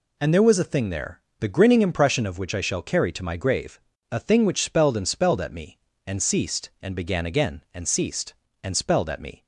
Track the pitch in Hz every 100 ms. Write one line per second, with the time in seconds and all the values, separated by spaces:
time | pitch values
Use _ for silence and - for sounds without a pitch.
0 | _ _ 147 175 226 190 156 147 107 80
1 | 64 - _ _ 107 95 233 240 196 -
2 | 143 - 104 90 92 98 - 92 - 180
3 | 107 - 90 85 131 98 65 - _ _
4 | _ 117 - 226 214 143 - 165 151 110
5 | 92 - 180 113 71 82 76 _ _ _
6 | - 98 - 190 90 - - _ 98 92
7 | 87 87 85 90 120 73 _ 90 85 -
8 | 117 - - _ _ _ 95 87 - 160
9 | 80 71 71 -